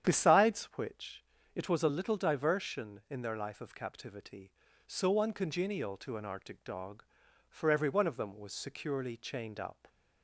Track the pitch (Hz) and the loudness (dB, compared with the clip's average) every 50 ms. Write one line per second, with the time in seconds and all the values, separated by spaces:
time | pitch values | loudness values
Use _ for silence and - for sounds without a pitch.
0 | - 185 156 - - 175 156 185 214 233 208 - - - - - 117 - - _ | 4 4 2 6 8 8 10 10 8 6 2 -2 -12 -10 -6 -6 -6 -6 -6 _
1 | - - - - _ _ _ _ _ _ _ - - - 175 147 165 151 143 156 | -14 -14 -14 -18 _ _ _ _ _ _ _ -6 0 0 0 4 4 2 2 2
2 | 190 - 220 196 202 170 151 127 135 151 180 202 - - - - 110 107 101 101 | 0 -2 -2 2 2 2 2 4 2 2 2 2 -2 -6 -6 -6 -8 -8 -10 -16
3 | _ _ - 127 120 117 110 110 104 104 107 - 117 104 - - 120 107 - - | _ _ -8 -4 -4 -4 -2 -2 -4 -6 -6 -10 -14 -14 -10 -8 -8 -8 -8 -10
4 | - 117 98 101 - - - 101 95 - _ _ _ _ _ _ _ - - - | -14 -12 -12 -12 -14 -12 -14 -14 -16 -16 _ _ _ _ _ _ _ -10 -6 0
5 | - 185 202 214 208 226 202 - 190 160 139 170 185 202 208 175 120 101 98 - | 2 4 4 4 2 0 0 -2 -4 -2 0 -2 -2 -2 -2 -2 -2 -4 -4 -6
6 | - - 117 107 104 104 95 95 _ - 101 _ _ - 104 92 92 98 104 - | -6 -6 -6 -6 -4 -6 -6 -8 _ -12 -16 _ _ -8 -6 -6 -6 -8 -10 -16
7 | _ _ _ _ _ _ _ _ _ _ - - - 156 151 147 151 143 147 196 | _ _ _ _ _ _ _ _ _ _ -10 0 4 4 4 4 2 2 2 2
8 | 202 170 123 120 113 101 98 104 104 98 - - - 107 - - - 156 143 135 | 2 2 0 -2 -4 -4 -6 -12 -12 -10 -10 -8 -10 -10 -10 -8 -4 -2 -2 -2
9 | 131 127 117 - - - - 127 113 110 104 107 95 90 - _ - - _ _ | -2 -4 -8 -8 -10 -8 -6 -6 -6 -6 -6 -6 -6 -8 -8 _ -20 -20 _ _
10 | _ _ _ _ | _ _ _ _